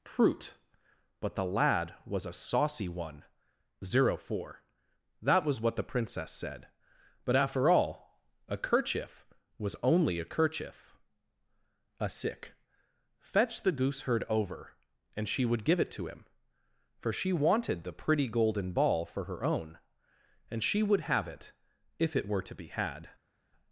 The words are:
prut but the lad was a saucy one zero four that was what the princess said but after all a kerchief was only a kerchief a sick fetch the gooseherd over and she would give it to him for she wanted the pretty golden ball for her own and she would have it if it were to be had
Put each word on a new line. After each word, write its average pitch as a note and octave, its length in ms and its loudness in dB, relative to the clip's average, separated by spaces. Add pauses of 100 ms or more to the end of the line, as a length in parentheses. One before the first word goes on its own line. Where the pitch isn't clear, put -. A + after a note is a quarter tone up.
prut - 520 2 (640)
but G#2 160 -4
the G2+ 100 0
lad F#2+ 500 2 (100)
was F#2 200 -2
a F2 80 -2
saucy B2 560 2
one E2 360 -6 (580)
zero A2 340 2
four E2+ 440 -6 (600)
that D3+ 240 2
was C3 160 0
what A2+ 140 2
the G2+ 80 -2
princess A2 480 -4
said - 360 -8 (580)
but B2 100 2
after C3+ 340 2
all G2+ 540 0 (240)
a - 100 -4
kerchief - 680 -2 (300)
was G#2 260 -2
only B2+ 360 4
a E2 60 -4
kerchief - 720 -4 (1000)
a G#2 100 -2
sick - 440 -4 (680)
fetch - 420 0
the F#3+ 100 2
gooseherd C3 560 0
over G#2 480 -2 (400)
and G#2+ 140 -2
she - 160 0
would A#2 180 0
give E3 160 2
it - 120 0
to F2 160 -6
him - 180 -12 (720)
for A2+ 160 -2
she - 180 -2
wanted D#3 520 2
the F2+ 100 -6
pretty D3+ 340 0
golden G#2+ 440 0
ball F#2+ 340 0
for F#2 200 -6
her F#2 180 -6
own F2+ 340 -2 (720)
and A2+ 140 -4
she - 180 2
would G3+ 200 4
have A#2+ 260 0
it - 240 -12 (480)
if E3 160 0
it B2 120 0
were G2+ 140 0
to - 140 -10
be E2+ 120 -12
had D#2+ 420 -6 (640)